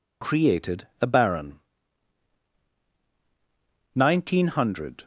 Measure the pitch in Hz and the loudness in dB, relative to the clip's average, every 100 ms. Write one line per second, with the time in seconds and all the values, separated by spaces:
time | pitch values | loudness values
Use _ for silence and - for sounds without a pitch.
0 | _ _ - 151 156 87 - 90 - _ | _ _ -4 2 2 2 -2 -8 -10 _
1 | 123 127 110 85 73 71 _ _ _ _ | 2 2 2 0 -8 -18 _ _ _ _
2 | _ _ _ _ _ _ _ _ _ _ | _ _ _ _ _ _ _ _ _ _
3 | _ _ _ _ _ _ _ _ _ 127 | _ _ _ _ _ _ _ _ _ 0
4 | 135 175 175 180 175 151 117 90 73 62 | 2 2 0 0 0 0 -2 -4 -10 -12